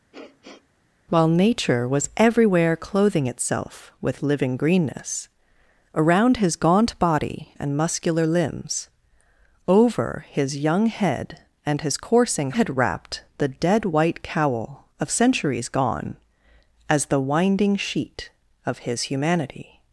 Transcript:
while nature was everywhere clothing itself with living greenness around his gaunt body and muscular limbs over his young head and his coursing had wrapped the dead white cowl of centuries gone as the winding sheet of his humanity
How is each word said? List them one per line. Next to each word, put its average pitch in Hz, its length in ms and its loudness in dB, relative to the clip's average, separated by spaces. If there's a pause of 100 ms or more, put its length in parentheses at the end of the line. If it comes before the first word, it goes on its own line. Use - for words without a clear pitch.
(1080)
while 160 180 4
nature 165 600 2
was 143 300 -2
everywhere 202 580 4
clothing 196 500 0
itself - 760 -6
with 135 220 -4
living 139 360 0
greenness 160 720 -2 (680)
around 190 420 4
his 185 180 0
gaunt 190 440 2
body 156 580 -2
and 143 180 -4
muscular 165 520 -2
limbs - 600 -4 (800)
over 214 600 2
his 143 280 -2
young 165 280 0
head - 560 -2 (240)
and 147 160 -2
his 143 160 -4
coursing 233 560 0
had 190 240 0
wrapped - 460 -2 (160)
the 147 100 0
dead 180 360 0
white 160 380 0
cowl 139 640 -4 (140)
of - 100 -4
centuries 165 560 0
gone 95 500 -4 (720)
as 147 180 2
the 143 120 0
winding 190 560 2
sheet - 560 -8 (340)
of 131 140 -4
his 120 240 -6
humanity 151 800 -4 (120)